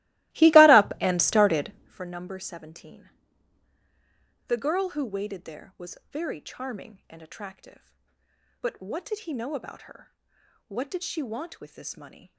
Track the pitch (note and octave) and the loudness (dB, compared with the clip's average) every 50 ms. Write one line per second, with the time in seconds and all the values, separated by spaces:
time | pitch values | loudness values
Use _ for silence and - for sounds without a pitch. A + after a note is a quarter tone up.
0 | _ _ _ _ _ _ _ - D#4+ E4 D#4+ D#4 D#4 D4+ C4+ G#3+ G3+ - - - | _ _ _ _ _ _ _ 6 6 10 10 10 12 12 10 8 8 4 -4 -2
1 | F#3 F#3 F3+ F3 - - - A3 G#3 F#3+ E3+ D3+ C#3+ - - - _ - - - | -2 -2 0 2 0 2 4 4 4 6 4 0 -2 -6 -12 -18 _ -20 -14 -12
2 | F3+ F3 F3 F3 F3+ F3+ F#3+ F#3+ - - F3+ E3 D#3 D#3 D#3+ - - D#3 - - | -10 -10 -8 -10 -10 -10 -10 -10 -10 -12 -12 -12 -14 -16 -18 -18 -20 -20 -20 -20
3 | F3+ F3 _ _ _ _ _ _ _ _ _ _ _ _ _ _ _ _ _ _ | -20 -20 _ _ _ _ _ _ _ _ _ _ _ _ _ _ _ _ _ _
4 | _ _ _ _ _ _ _ _ _ - A#3+ A#3 - C#4+ E4+ F#4+ G4 F4+ - D4 | _ _ _ _ _ _ _ _ _ -4 -4 -2 0 0 0 0 -2 -2 -4 -6
5 | C#4 G#3 F3+ G3 G3+ G3+ G3+ F#3 - - D#3 - - F#3 _ - F3 F3 - - | -6 -4 -4 -6 -4 -6 -8 -10 -10 -14 -14 -14 -18 -20 _ -14 -12 -12 -12 -16
6 | _ _ - D4 F4 D#4+ F#3+ D3+ _ - - - C4 C4 A3+ F#3 - - G3 - | _ _ -8 -6 -6 -6 -6 -8 _ -16 -12 -10 -8 -8 -8 -10 -12 -14 -18 -20
7 | _ _ - D#3+ E3 - - - G#3+ F#3+ G3 _ - - - - _ _ _ _ | _ _ -18 -18 -18 -18 -14 -12 -12 -12 -12 _ -20 -20 -20 -20 _ _ _ _
8 | _ _ _ _ _ _ _ _ _ _ _ _ - A#3+ - - F#3+ F#3+ A#3+ F4 | _ _ _ _ _ _ _ _ _ _ _ _ -6 -6 -6 -6 -10 -8 -8 -8
9 | - - A4 G4+ - E4+ C#4+ A3+ A3+ C#4 D#4 A#3+ - - - - - - - - | -4 -6 -8 -6 -6 -6 -6 -6 -6 -6 -6 -8 -8 -10 -14 -16 -18 -20 -20 -20
10 | - _ _ _ _ _ _ _ _ _ _ _ _ _ G3 A3 C4+ C#4 - F4 | -20 _ _ _ _ _ _ _ _ _ _ _ _ _ -6 -6 -6 -6 -6 -8
11 | - - - E4 C#4 A3 G#3+ B3 D#4+ E4 - - D3+ D3 - - D3 - - - | -8 -6 -6 -6 -6 -6 -6 -8 -8 -10 -12 -16 -18 -18 -16 -14 -12 -12 -12 -12
12 | D3 C3+ - - - F#3 _ | -16 -18 -18 -20 -20 -20 _